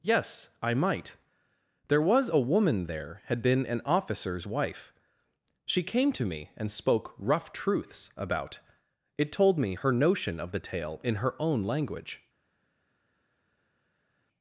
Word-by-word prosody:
"Yes, - - +1
I - - +2
might. - - 0 0.7
There 145 +1 +5
was 240 - +4
a 155 - +4
woman 140 - +3
there 80 +5 -8
had 120 -1 -2
been 130 0 +3
an 120 -1 -2
officer's 135 - 0
wife. - - -4 0.7
She 180 - +1
came 250 - +2
to 125 - -1
me 75 -4 -7
and 105 -1 -5
spoke 110 +1 +1
rough - - 0
truths - - -3
about - - -4 0.6
it 150 0 0
told 195 -4 +5
me 95 -9 0
her 135 +8 +1
notion 130 - +2
of 85 - -6
the - - -3
tale 80 +1 -6
in 120 -2 +1
her 130 +6 -2
own 155 -8 +1
language. 140 +6 -4
130 Hz, 140 wpm, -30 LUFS, 100-160 Hz, 0.7 s, There